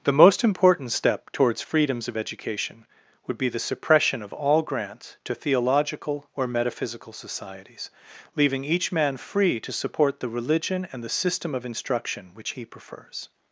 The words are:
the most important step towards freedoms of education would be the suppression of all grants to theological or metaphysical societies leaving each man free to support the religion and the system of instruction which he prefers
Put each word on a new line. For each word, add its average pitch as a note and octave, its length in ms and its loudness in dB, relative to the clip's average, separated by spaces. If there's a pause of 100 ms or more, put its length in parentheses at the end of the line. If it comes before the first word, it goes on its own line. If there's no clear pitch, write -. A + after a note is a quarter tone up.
the C#3 80 4
most E3 320 8
important F3+ 480 4
step - 400 0
towards B2 300 2
freedoms C3+ 480 0
of A2 80 -6
education A2 720 -6 (420)
would A#2 100 -4
be B2+ 120 0
the A2+ 100 -4
suppression C#3 640 2
of G2+ 100 -10
all D3 300 2
grants A2+ 640 -8
to - 80 -4
theological C#3+ 1040 0
or C3 100 -2
metaphysical A#2+ 680 -4
societies G2 800 -12 (460)
leaving C3+ 280 2
each E3+ 280 -2
man D3 240 0
free F3+ 420 0
to B2+ 140 -8
support C#3 480 0
the B2+ 80 -4
religion D#3 640 -2
and B2 100 -8
the A#2 60 -8
system - 440 -2
of B2 140 -4
instruction A2+ 680 -4
which G#2+ 180 -10
he B2 140 -10
prefers - 640 -14 (240)